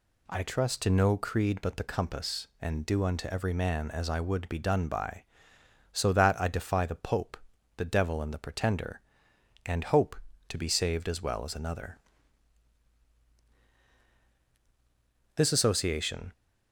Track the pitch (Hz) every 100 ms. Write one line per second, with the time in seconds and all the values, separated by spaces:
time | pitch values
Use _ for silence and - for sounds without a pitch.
0 | _ _ - 98 92 - 127 - 101 95
1 | 98 104 - 113 104 101 92 - - -
2 | 87 69 - - - _ 82 78 78 101
3 | 95 90 - 92 92 87 90 80 76 82
4 | 85 82 85 95 87 82 95 95 82 52
5 | 50 - _ _ - - _ _ _ -
6 | 101 95 95 - 90 87 - 92 87 82
7 | - 107 - - - _ _ - 85 98
8 | 87 80 76 73 - - 113 95 - -
9 | _ _ _ _ _ _ - 87 - 151
10 | 113 - - - _ 82 85 - 87 82
11 | 82 85 80 53 69 - 82 82 - -
12 | _ _ _ _ _ _ _ _ _ _
13 | _ _ _ _ _ _ _ _ _ _
14 | _ _ _ _ _ _ _ _ _ _
15 | _ _ _ - 156 147 117 92 90 78
16 | - 85 87 - _ _ _